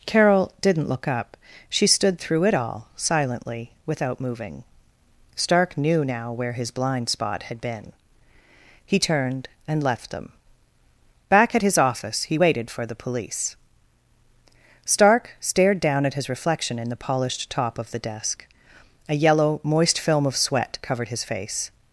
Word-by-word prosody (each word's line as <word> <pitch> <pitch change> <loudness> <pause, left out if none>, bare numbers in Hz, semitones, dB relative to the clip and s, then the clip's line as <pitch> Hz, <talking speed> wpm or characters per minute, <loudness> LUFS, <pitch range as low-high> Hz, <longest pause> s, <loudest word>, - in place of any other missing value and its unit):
Carol 205 -3 +5
didn't 190 -6 +2
look 130 +3 -5
up. 120 -7 -4 0.3
She 205 - +3
stood 195 -2 +5
through 160 +1 -1
it 210 +2 +4
all, 115 - -3
silently, 120 -6 -2
without 150 -5 -4
moving. 115 - -8 0.7
Stark 175 -1 +2
knew 155 +2 +2
now 120 -3 -5
where 120 0 -5
his 120 -1 -6
blind 130 -1 -3
spot 105 -3 -2
had 120 -1 -11
been. 115 -4 -9 0.9
He 195 - +2
turned 130 -7 0 0.2
and 155 -1 -1
left 125 -5 -2
them. - - -10 1.0
Back 215 +5 +6
at 235 - +4
his 200 -3 +3
office, 120 -7 +1
he 160 - -2
waited 150 -9 +2
for 120 -1 -7
the 120 - -10
police. 125 -2 -5 1.3
Stark 215 +4 +6
stared 190 +1 +3
down 140 -4 +1
at 135 - -3
his 135 -3 -5
reflection 130 -2 -2
in 115 +1 -6
the 120 - -6
polished 130 0 -3
top 115 -1 -3
of 115 0 -9
the 120 - -6
desk. 110 -1 -5 0.6
A 150 - 0
yellow, 155 0 +3
moist 160 +2 +3
film 150 -3 +2
of 135 -2 -1
sweat - - +1
covered 120 -2 -5
his 120 -2 -4
face. - - -5
135 Hz, 155 wpm, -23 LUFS, 120-165 Hz, 1.3 s, Back